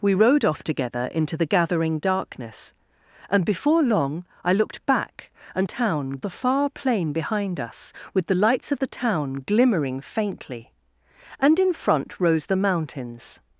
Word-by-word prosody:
We 200 -1 +3
rode 235 +9 +5
off 155 - +1
together 125 -5 -2
into 160 +1 -2
the 165 - +2
gathering 165 -1 +1
darkness 145 -10 -3 0.6
and 200 -3 +3
before 295 - +3
long 175 - 0 0.2
I 180 - +2
looked 215 +3 -1
back - - -1 0.2
and 190 0 0
town 155 - -2
the 200 - -5
far 270 +8 +1
plain 215 - -1
behind 190 +3 -2
us, 115 - -5 0.2
with 190 -3 0
the 190 - +2
lights 225 +9 +2
of 285 - -1
the 270 - -1
town 150 - -2
glimmering 190 - +3
faintly; 140 - -6 0.7
and 300 +6 +5
in 375 -1 +4
front 155 - -1
rose 165 -4 +2
the 190 - +1
mountains. 150 -11 -2
185 Hz, 155 wpm, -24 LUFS, 150-220 Hz, 0.7 s, rode